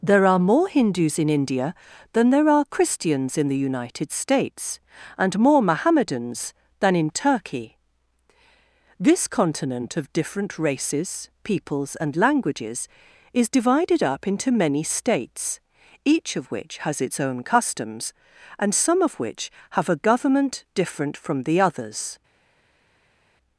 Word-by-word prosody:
There 200 Hz, -1 st, +6 dB
are 185 Hz, -1 st, +6 dB
more 225 Hz, -, +4 dB
Hindus 190 Hz, -, +2 dB
in 155 Hz, -2 st, +1 dB
India 140 Hz, +1 st, -1 dB, 0.4 s
than 235 Hz, +2 st, +5 dB
there 295 Hz, +3 st, +5 dB
are 295 Hz, -1 st, +5 dB
Christians 160 Hz, -, 0 dB
in 150 Hz, -2 st, +1 dB
the 135 Hz, 0 st, -1 dB
United 130 Hz, +2 st, -5 dB
States, 270 Hz, 0 st, -1 dB, 0.4 s
and 190 Hz, 0 st, 0 dB
more 280 Hz, +6 st, +6 dB
Mohammedans 145 Hz, -, 0 dB, 0.2 s
than 195 Hz, -3 st, +4 dB
in 155 Hz, -3 st, +1 dB
Turkey. 165 Hz, -, -2 dB, 1.2 s
This 320 Hz, -, +4 dB
continent 145 Hz, -, -2 dB
of 150 Hz, -5 st, -5 dB
different 180 Hz, +4 st, -4 dB
races, 150 Hz, +2 st, -3 dB
peoples, 145 Hz, -8 st, -4 dB
and 160 Hz, -1 st, -5 dB
languages 150 Hz, -, 0 dB, 0.4 s
is 245 Hz, -2 st, +2 dB
divided 270 Hz, -, +3 dB
up 135 Hz, +8 st, -1 dB
into 200 Hz, +7 st, -1 dB
many 160 Hz, -, +2 dB
states, 160 Hz, -, -2 dB, 0.4 s
each 315 Hz, +4 st, +2 dB
of -, -, -7 dB
which -, -, -9 dB
has 155 Hz, -3 st, -4 dB
its 130 Hz, +4 st, -3 dB
own 130 Hz, -3 st, -3 dB
customs, 120 Hz, -, -1 dB, 0.5 s
and 205 Hz, 0 st, 0 dB
some 340 Hz, -, +4 dB
of 320 Hz, -, -1 dB
which -, -, -6 dB, 0.2 s
have -, -, -1 dB
a 175 Hz, -6 st, 0 dB
government 270 Hz, -, +2 dB
different 155 Hz, -6 st, -3 dB
from 140 Hz, -5 st, -5 dB
the 165 Hz, +8 st, +2 dB
others. 125 Hz, -, -2 dB
180 Hz, 130 wpm, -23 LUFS, -, 1.2 s, There